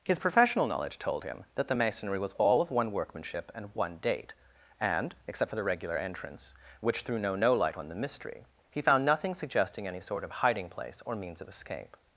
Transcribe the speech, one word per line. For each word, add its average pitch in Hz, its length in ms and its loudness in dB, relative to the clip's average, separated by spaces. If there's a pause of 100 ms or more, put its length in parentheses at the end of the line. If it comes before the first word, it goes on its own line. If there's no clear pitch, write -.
His 180 140 2
professional 220 480 4
knowledge 76 320 -2
told - 280 -2
him 71 200 -8 (120)
that 139 120 0
the 131 80 2
masonry 107 460 0
was 98 140 -2
all 110 280 6
of 170 80 -2
one 117 220 2
workmanship 85 640 -6
and 101 180 -10
one 87 240 -2
date, 98 360 -2 (460)
and, 101 360 0 (100)
except - 240 0
for 110 60 -6
the 107 80 0
regular 87 340 0
entrance, 78 560 -8 (260)
which 117 220 0
threw 120 160 -2
no 101 160 0
no 113 200 6
light 90 220 4
on 76 120 -8
the 85 80 -8
mystery, - 500 -8 (240)
he 147 120 -4
found 135 220 6
nothing 156 300 4
suggesting 104 540 0
any 90 120 -6
sort 95 240 -6
of 85 60 -10
hiding 107 400 0
place - 340 -8
or 120 120 -4
means 90 260 -8
of - 60 -10
escape. - 480 -10 (200)